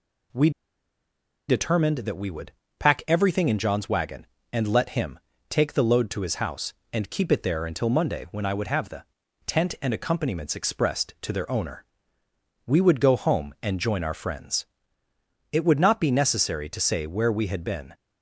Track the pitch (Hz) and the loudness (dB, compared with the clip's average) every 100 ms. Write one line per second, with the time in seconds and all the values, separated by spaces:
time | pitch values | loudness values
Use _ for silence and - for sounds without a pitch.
0 | _ _ _ 123 156 - _ _ _ _ | _ _ _ 2 2 2 _ _ _ _
1 | _ _ _ _ - 127 - 170 156 143 | _ _ _ _ 0 0 2 2 2 0
2 | 104 87 101 78 - _ _ _ 147 147 | -4 -6 -6 -8 -12 _ _ _ 2 2
3 | - 165 196 175 165 110 107 101 104 98 | 2 2 4 2 2 2 2 0 0 -2
4 | 78 67 - _ _ 117 107 113 - 127 | -2 -8 -16 _ _ -2 2 2 2 -4
5 | 82 87 _ _ _ - 151 - 117 123 | -4 -8 _ _ _ 0 2 2 2 2
6 | 110 - 90 - 90 69 - _ _ 110 | 2 -4 -4 -4 -6 -6 -10 _ _ -6
7 | 101 - 175 143 98 80 82 80 117 135 | -4 -4 0 0 0 -2 -4 -2 0 0
8 | 160 73 71 104 101 101 104 151 117 71 | 0 -4 -6 -4 -2 -2 -2 -4 -4 -12
9 | - _ _ _ - 160 175 - 135 113 | -16 _ _ _ -2 0 0 -2 -2 -2
10 | - 165 143 87 76 - - - 101 - | -2 -2 0 -4 -6 -6 -8 -2 -2 0
11 | - - - 101 - 123 78 65 _ _ | -8 -8 -6 -4 -2 -2 -4 -10 _ _
12 | _ _ _ _ _ _ - 151 185 139 | _ _ _ _ _ _ 2 4 6 6
13 | 135 127 165 104 71 - 107 92 113 98 | 4 4 2 0 -2 -6 -4 0 0 0
14 | 80 78 92 71 - - - _ _ _ | -2 -4 -6 -6 -6 -6 -8 _ _ _
15 | _ _ _ _ _ 123 160 143 185 220 | _ _ _ _ _ 0 4 4 4 4
16 | 151 127 143 107 - 80 76 - - 95 | 2 2 2 0 -2 -2 -6 -4 -2 -2
17 | 78 92 117 107 101 87 95 85 67 - | -2 0 0 0 -2 -4 -4 -6 -8 -20
18 | _ _ | _ _